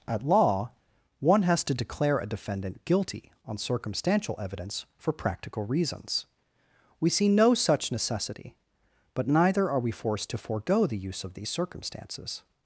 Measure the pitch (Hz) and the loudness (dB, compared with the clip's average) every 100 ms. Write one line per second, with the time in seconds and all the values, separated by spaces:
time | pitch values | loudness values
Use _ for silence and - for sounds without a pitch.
0 | - 113 135 202 156 98 113 _ _ _ | -4 -4 2 4 4 2 -2 _ _ _
1 | _ _ 139 208 180 170 - 127 113 - | _ _ 4 4 4 2 0 -2 -4 0
2 | 147 139 104 107 - 98 95 - - 185 | 2 2 -2 -6 -4 -4 -6 -8 0 2
3 | 196 - - _ - 107 - 123 107 101 | 2 -6 -14 _ -10 -8 -2 -2 -2 -2
4 | - 208 - - 98 92 92 - - _ | 0 0 0 -6 -6 -6 -6 -8 -12 _
5 | - 156 104 87 - - 104 147 165 - | -4 0 -2 -2 -8 -6 -2 0 0 -4
6 | - - - _ _ _ _ _ _ _ | -6 -6 -6 _ _ _ _ _ _ _
7 | 165 - 208 202 226 233 - 147 - 117 | 0 4 4 6 6 6 4 2 0 -4
8 | - 107 - - - _ _ _ _ _ | -2 -4 -4 -10 -14 _ _ _ _ _
9 | _ - 113 151 185 196 185 135 120 - | _ -4 2 4 4 4 0 0 0 -2
10 | 113 107 - - - 110 - 208 185 107 | -2 -2 -4 -8 -4 -4 2 2 2 -2
11 | 95 - 92 92 104 - 180 - - - | -6 -8 -10 -10 -8 -4 -6 -6 -12 -12
12 | - - - - _ _ | -12 -12 -10 -12 _ _